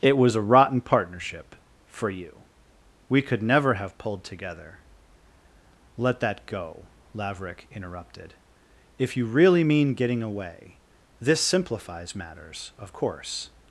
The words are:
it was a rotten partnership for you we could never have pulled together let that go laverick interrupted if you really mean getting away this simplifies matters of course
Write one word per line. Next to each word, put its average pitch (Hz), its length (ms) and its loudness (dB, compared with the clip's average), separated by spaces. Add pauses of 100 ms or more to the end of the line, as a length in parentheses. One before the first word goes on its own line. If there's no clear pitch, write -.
it 139 160 4
was 123 180 4
a 110 60 0
rotten 127 400 6
partnership 90 720 -4 (360)
for - 180 -6
you 90 340 -12 (640)
we 135 140 4
could 117 220 -4
never 131 320 2
have 98 240 -12
pulled 101 240 -8
together 85 560 -14 (1160)
let 123 260 -2
that 107 260 -4
go 87 400 -10 (260)
laverick 95 560 -10
interrupted 90 640 -16 (640)
if 127 180 -2
you 123 120 0
really 170 360 6
mean 147 300 4
getting 120 300 0
away 98 540 -10 (420)
this 151 200 2
simplifies 101 760 -4
matters 82 640 -14
of 95 120 -16
course - 600 -6 (180)